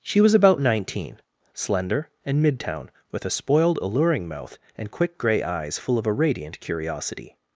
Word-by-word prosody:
She 205 - +1
was 215 +1 +7
about 195 -5 +7
nineteen, 110 -7 -1 0.4
slender 105 - -2 0.2
and 140 +2 +1
midtown, 90 - -1 0.2
with - - -6
a - - -4
spoiled 160 +3 +2
alluring 130 - +1
mouth 75 -3 -11 0.2
and 110 -2 -8
quick 175 +8 -2
gray 110 -2 +2
eyes 80 -4 -4
full 125 -2 -1
of 110 - -5
a 105 - +2
radiant 125 - -1
curiosity. 80 -1 -6
120 Hz, 165 wpm, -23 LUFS, -, 0.4 s, was